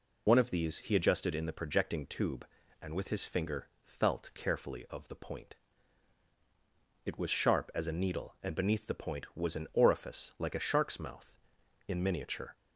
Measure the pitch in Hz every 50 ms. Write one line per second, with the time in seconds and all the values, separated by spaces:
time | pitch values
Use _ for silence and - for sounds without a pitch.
0 | _ _ _ _ _ 104 117 127 120 - - 85 82 80 78 - - - 107 95
1 | 85 98 92 - - 90 78 78 80 80 - - 82 76 - 98 95 - - 78
2 | 69 - - - 107 85 69 62 - _ _ _ _ _ - _ - 76 78 90
3 | 98 - 113 98 - - - 90 80 76 73 69 - _ _ _ _ - - -
4 | 110 98 69 - - - _ - - 98 82 - - - 65 62 58 - - 71
5 | 71 - 73 - - - 80 64 - _ - _ _ _ _ _ _ _ _ _
6 | _ _ _ _ _ _ _ _ _ _ _ _ _ _ _ _ _ _ _ _
7 | _ 104 82 - 87 82 - - - 127 104 78 - - - 82 82 80 80 87
8 | 95 95 80 71 64 - - _ - 92 80 90 92 101 110 104 - - - -
9 | - - 73 73 - - _ 87 85 85 - 82 78 - - 120 123 107 80 -
10 | - - - - - - - _ 85 80 - - - - - 147 147 - - -
11 | 76 64 64 - - - - _ _ _ _ _ _ _ _ _ _ - 92 90
12 | 90 95 90 76 65 - - - - - - _ _ _ _